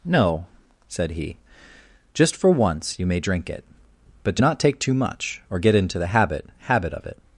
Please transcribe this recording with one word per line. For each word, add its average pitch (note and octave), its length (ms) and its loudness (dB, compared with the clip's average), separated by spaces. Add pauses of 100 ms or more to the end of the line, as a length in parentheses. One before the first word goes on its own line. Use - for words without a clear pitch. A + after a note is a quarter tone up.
"No," F#2 440 0 (400)
said E2 240 -4
he. D#2 260 -8 (760)
"Just D#3 200 2
for - 140 2
once G2+ 480 0
you F2+ 80 -4
may F2+ 140 0
drink F2+ 320 -4
it; - 120 -12 (600)
but G#2 120 -2
do A#2 80 2
not C#3+ 220 2
take C#3+ 180 4
too C3 160 -2
much, - 540 -6
or F#2 100 -6
get G#2 160 4
into F#2 240 2
the F2 140 -4
habit F#2+ 480 0
habit F#2+ 360 -2
of - 120 -12
it." - 160 -14 (160)